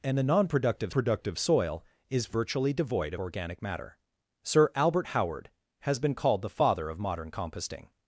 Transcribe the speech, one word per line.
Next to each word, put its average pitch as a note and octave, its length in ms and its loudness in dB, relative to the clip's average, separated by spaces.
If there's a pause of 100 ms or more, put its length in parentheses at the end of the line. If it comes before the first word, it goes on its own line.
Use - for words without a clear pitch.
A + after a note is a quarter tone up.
And C3+ 140 2
the C3+ 60 2
non F3 240 4
productive A#2+ 480 0
productive A2+ 520 0
soil F2 440 2 (280)
is B2 160 -2
virtually C3 440 0
devoid G#2+ 480 -2
organic F2+ 420 -6
matter. F2 360 -8 (440)
Sir D3+ 320 4
Albert D#3+ 340 2
Howard E2+ 440 -2 (300)
has C#3 180 -2
been C#3 160 0
called G#2+ 280 2
the G#2 60 -6
'father F#2+ 400 0
of D#2+ 100 -8
modern E2 340 -4
composting.' D#2+ 560 -8 (180)